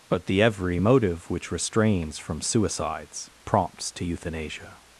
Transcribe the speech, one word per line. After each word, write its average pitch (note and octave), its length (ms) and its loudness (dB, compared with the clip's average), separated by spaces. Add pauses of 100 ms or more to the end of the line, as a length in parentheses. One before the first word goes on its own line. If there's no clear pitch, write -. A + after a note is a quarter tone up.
But F2+ 160 -2
the F#2+ 160 4
every F#2 380 2
motive G2 520 4
which F2 220 -4
restrains F2 680 0
from D#2 220 -6
suicides, D#2+ 880 -2 (140)
prompts - 480 0
to - 120 -8
euthanasia. D#2+ 760 -8 (220)